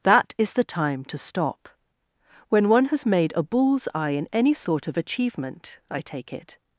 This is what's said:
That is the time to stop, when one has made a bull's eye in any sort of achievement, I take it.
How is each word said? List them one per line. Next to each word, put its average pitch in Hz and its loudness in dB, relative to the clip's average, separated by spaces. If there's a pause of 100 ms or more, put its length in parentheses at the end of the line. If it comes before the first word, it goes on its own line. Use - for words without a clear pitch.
That 208 4
is 220 0
the 247 0
time 143 -2
to - -10
stop, - -4 (800)
when 208 4
one 247 6
has 277 -2
made 175 2
a 170 0
bull's 269 0
eye 156 -4
in 143 -4
any 254 2
sort - -2
of 143 -6
achievement, 165 -6 (120)
I 139 -6
take - -12
it. - -14 (200)